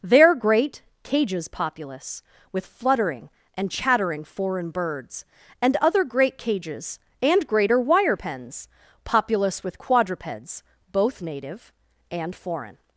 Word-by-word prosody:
There 295 - +9
great 230 +2 +1 0.2
cages 195 - -1
populous 150 -4 -7 0.3
with 190 -1 -4
fluttering 220 - -1 0.3
and 195 +1 -3
chattering 190 -11 +1
foreign 185 +1 -5
birds, 160 -7 -6 0.4
and 255 +4 +3
other 335 +6 +4
great 265 0 +2
cages 185 -9 -5 0.2
and 325 +5 +4
greater 215 +2 +3
wire 330 +11 +4
pens, - - -9 0.4
populous 215 -5 +1
with 185 -1 -8
quadrupeds, 185 - -1 0.3
both 200 +2 0
native 155 - -10 0.4
and 170 +1 -6
foreign. 155 - -8
195 Hz, 115 wpm, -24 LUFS, 170-255 Hz, 0.4 s, There